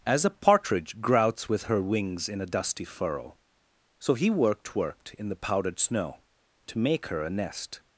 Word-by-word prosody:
As 135 +8 +5
a 200 - +4
partridge 195 - +3
grouts 115 -2 +3
with 105 -3 -1
her 110 -2 +2
wings 95 -3 -1
in 100 -1 -6
a 95 - -5
dusty - - -1
furrow, - - -6 0.6
so - - +2
he 200 +7 +3
worked 105 - +1
worked - - -4
in 105 -1 -6
the 95 - -4
powdered 95 -1 -2
snow 95 - +2 0.5
to - - -7
make 155 +7 +1
her - - -4
a 80 - -4
nest. 100 -2 -5
105 Hz, 180 wpm, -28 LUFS, 95-120 Hz, 0.6 s, As